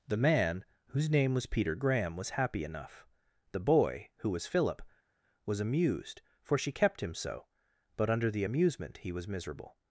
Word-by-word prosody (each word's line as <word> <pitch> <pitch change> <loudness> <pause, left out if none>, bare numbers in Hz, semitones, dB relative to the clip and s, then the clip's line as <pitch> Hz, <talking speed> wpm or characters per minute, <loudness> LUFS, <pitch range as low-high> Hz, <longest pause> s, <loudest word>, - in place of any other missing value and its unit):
The 105 - 0
man, 110 - +3 0.2
whose 150 +3 0
name 135 -3 +5
was 125 -1 0
Peter 110 -4 -1
Graham, 125 -11 +1
was 95 - -5
happy 130 -11 -1
enough; 75 -2 -11 0.5
the - - -3
boy, - - +3
who - - -2
was - - -4
Philip, - - +1 0.6
was 105 -1 -2
amused 140 +8 0 0.2
for 145 - +2
she 140 +1 -2
kept 200 +3 +2
him 85 - -4
so - - -7 0.5
but 110 0 0
under 115 0 +2
the 105 -2 -1
amusement 145 - +1
he 90 - -7
was 90 0 -6
miserable. 95 -4 -8
115 Hz, 175 wpm, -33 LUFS, 95-140 Hz, 0.6 s, name